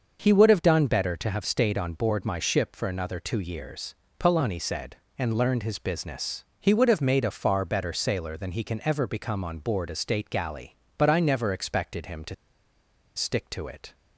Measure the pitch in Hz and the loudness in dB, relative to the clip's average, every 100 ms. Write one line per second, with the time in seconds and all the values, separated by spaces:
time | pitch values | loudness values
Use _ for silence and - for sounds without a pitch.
0 | _ _ 208 196 214 196 175 160 139 107 | _ _ 4 8 8 8 6 6 4 2
1 | 92 85 110 104 - - 110 101 87 80 | 0 -2 -2 -2 -4 0 2 0 -4 -2
2 | 113 107 107 87 - 147 107 - 104 92 | 0 0 -2 -2 0 0 -2 -4 -4 -2
3 | 92 90 - 110 87 82 65 - - - | -4 -6 -4 -4 -4 -6 -8 -12 -14 -16
4 | _ _ 175 170 123 87 - 80 64 - | _ _ 2 2 0 -2 -4 -6 -8 -18
5 | _ - 120 113 123 127 107 101 101 85 | _ -4 -2 0 0 0 -2 -4 -6 -6
6 | 82 - - - _ _ - 208 247 190 | -8 -10 -10 -10 _ _ 2 4 4 4
7 | 131 135 113 - 110 98 92 104 90 82 | 2 2 0 -2 0 0 0 -2 -2 -4
8 | - 98 82 78 92 90 - 110 156 147 | -2 -2 -4 -6 -6 -6 -4 -4 -2 -2
9 | 117 110 - 101 87 82 95 101 82 78 | -2 -4 -4 -4 -4 -4 -2 -2 -2 -6
10 | - 107 - 101 82 71 - _ _ - | -2 -4 -2 -4 -4 -8 -14 _ _ 0
11 | 151 165 160 131 113 95 - 98 90 85 | 2 4 2 2 0 -2 -2 -4 -4 -8
12 | 78 80 80 - _ _ _ _ _ _ | -8 -12 -10 -14 _ _ _ _ _ _
13 | _ - - 120 _ - 73 - - _ | _ -10 -4 -4 _ -10 -8 -12 -20 _
14 | _ | _